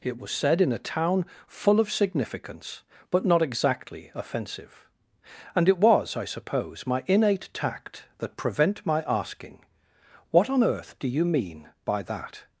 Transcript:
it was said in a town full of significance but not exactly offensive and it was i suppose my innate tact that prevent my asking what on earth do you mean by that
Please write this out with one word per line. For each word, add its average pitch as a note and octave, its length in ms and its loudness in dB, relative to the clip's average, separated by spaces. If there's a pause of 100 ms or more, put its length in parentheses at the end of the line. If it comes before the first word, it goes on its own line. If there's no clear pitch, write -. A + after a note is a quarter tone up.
it B2 160 -4
was - 140 -12
said E3 300 2
in D#3 100 4
a A2+ 80 0
town F3 460 0 (220)
full - 320 2
of G#3+ 120 0
significance - 920 -4 (280)
but F3+ 140 2
not F3 160 6
exactly B2+ 760 -2
offensive - 720 -8 (680)
and E3+ 140 4
it F#3+ 80 4
was F3 400 4
i G#2+ 80 -4
suppose F#2+ 640 -6
my B2+ 200 -2
innate G3+ 460 2
tact - 520 -6 (120)
that - 200 -8
prevent D3+ 480 0
my D#3 180 0
asking - 600 -4 (680)
what G3 180 4
on C4 140 2
earth A#2 360 -2
do C3+ 80 -4
you C#3 180 0
mean G2 440 -2 (160)
by G#2 180 0
that - 420 -10 (160)